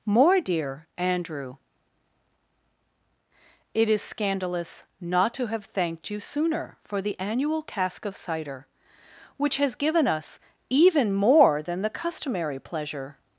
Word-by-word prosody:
More 270 - +6
DEAR 155 - -3
ANDREW: 170 -7 -3 2.2
It 225 0 +3
is 215 -1 +3
scandalous 185 -4 -3 0.2
not 180 +5 +1
to 250 -3 -2
have 220 -2 -5
thanked 170 -3 -3
you 210 0 -5
sooner 315 +8 -2
for 200 -1 -4
the 205 -1 -4
annual 270 +11 -1
cask 185 -7 -4
of 200 -1 -5
cider, 150 -5 -6 0.7
which 285 -1 +1
has 280 -3 +1
given 310 -1 +2
us 155 0 -3 0.3
even 285 - +5
more 200 - +6
than 175 +4 -4
the 215 - 0
customary 210 - -4
pleasure. 150 -3 -7
195 Hz, 125 wpm, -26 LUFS, 165-260 Hz, 2.2 s, More